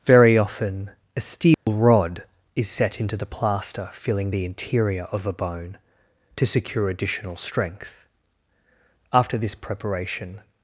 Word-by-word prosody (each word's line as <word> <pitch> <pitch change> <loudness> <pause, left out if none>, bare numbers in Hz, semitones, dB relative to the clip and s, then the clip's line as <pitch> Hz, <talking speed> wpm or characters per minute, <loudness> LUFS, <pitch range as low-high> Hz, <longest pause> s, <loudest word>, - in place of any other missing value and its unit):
Very 120 -3 +10
often 100 -2 -1 0.3
a - - -3
steel 155 -10 +3
rod 105 -6 +4 0.3
is - - 0
set - - +2
into 110 -1 -3
the 105 - -7
plaster 100 -3 -3
filling 100 -1 -3
the 95 -2 -2
interior 95 0 -1
of 105 -1 -4
a 100 - -2
bone, 85 +1 -7 0.6
to - - +3
secure 100 -3 0
additional 95 -1 -4
strength. - - -6 1.0
After 125 -1 +3
this 110 -2 -2
preparation 95 -2 -6
100 Hz, 130 wpm, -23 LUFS, 95-110 Hz, 1.0 s, Very